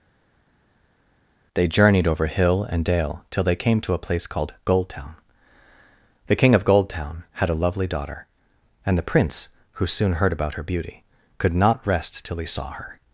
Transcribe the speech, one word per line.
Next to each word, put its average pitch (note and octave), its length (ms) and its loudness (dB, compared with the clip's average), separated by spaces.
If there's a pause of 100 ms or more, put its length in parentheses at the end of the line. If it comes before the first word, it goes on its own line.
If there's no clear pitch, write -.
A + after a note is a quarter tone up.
(1500)
They F2+ 120 2
journeyed G2 400 6
over D#2+ 200 2
hill F#2 440 2
and F2 140 -2
dale E2+ 460 -2
till G2 120 -2
they F2+ 140 2
came A2+ 240 0
to F#2 140 -2
a E2+ 40 -2
place - 280 -4
called - 280 -6 (100)
Goldtown. F2 520 -2 (1120)
The G#2 80 4
King B2+ 180 6
of F#2+ 100 4
Goldtown E2 600 0 (100)
had F2 160 -2
a E2 40 0
lovely F2+ 340 -2
daughter, D2 380 -8 (600)
and F#2+ 100 2
the E2+ 60 0
prince, - 460 0 (260)
who F#2+ 140 -2
soon G2 260 0
heard F2+ 180 2
about D2+ 220 -4
her - 80 -8
beauty, E2+ 400 -8 (360)
could F2 160 0
not G#2 300 2
rest - 400 -4
till - 120 -8
he E2 100 -6
saw C#2 260 -6
her. - 280 -16 (140)